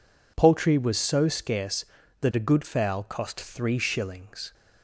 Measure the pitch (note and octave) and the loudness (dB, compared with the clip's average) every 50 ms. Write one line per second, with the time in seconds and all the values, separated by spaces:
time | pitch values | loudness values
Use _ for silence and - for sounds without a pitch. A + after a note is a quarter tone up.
0 | _ _ _ _ _ _ _ - - E3 D#3+ - - E3+ D3+ C#3+ B2 B2 G#2 - | _ _ _ _ _ _ _ 6 6 6 6 6 2 2 2 4 2 0 -2 0
1 | - - - C#3+ D3+ E3 - - - - A#2 G2+ G2 G2 - - - _ - - | -2 0 0 2 2 0 -2 -4 -4 -4 -2 -2 -2 -4 -6 -8 -10 _ -20 -20
2 | _ _ _ _ - B2+ A#2 A#2+ A2 - D3 D3 - - - C3+ G#2+ G2+ F#2+ G2 | _ _ _ _ -2 0 0 0 2 2 2 2 2 -2 -2 0 0 0 -2 -4
3 | G2+ _ - - A2+ - - - - - - - A#2+ A#2 A#2+ B2+ - - - A#2+ | -6 _ -8 -8 -8 -8 -10 -14 -16 -14 -8 -4 -2 0 0 0 -2 -2 -2 -4
4 | G#2 F#2 F2+ F#2 F#2 G2+ - - - - _ _ _ _ _ _ | -4 -6 -8 -14 -18 -18 -14 -14 -14 -16 _ _ _ _ _ _